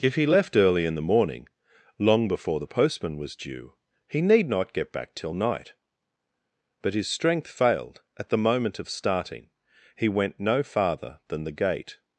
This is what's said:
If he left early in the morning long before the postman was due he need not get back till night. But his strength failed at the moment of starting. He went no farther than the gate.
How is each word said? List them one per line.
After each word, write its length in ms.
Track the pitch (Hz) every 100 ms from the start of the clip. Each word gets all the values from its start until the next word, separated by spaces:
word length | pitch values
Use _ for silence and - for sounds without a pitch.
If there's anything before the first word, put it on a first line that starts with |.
If 140 | 131
he 100 | 156
left 320 | 147 185 190 110
early 300 | 95 90 82
in 80 |
the 140 | 78 80
morning 380 | 113 92 60 - _ _ _ _ _
long 280 | 104 110 113
before 320 | 90 - 78
the 140 | 73
postman 440 | - 156 - 85 76
was 180 | 71
due 400 | - 71 64 58 _ _ _ _
he 120 | 151
need 300 | 180 226 160
not 240 | 98 95
get 180 | - 73
back 220 | 65 62
till 220 | - 80
night. 400 | 87 113 69 - _ _ _ _ _ _ _ _ _ _ _
But 120 | 101
his 140 | 104 98
strength 400 | - 165 170 -
failed 520 | - 123 85 62 - _ -
at 120 | -
the 80 | 110
moment 420 | 110 123 113 -
of 80 | 82
starting. 640 | - 104 92 85 58 _ _ _ _ _ -
He 120 | 113
went 320 | 101 98 -
no 240 | 101 127
farther 560 | 143 110 92 78 64 76 _
than 160 | 78
the 160 | 78 76
gate. 400 | 98 80 - - _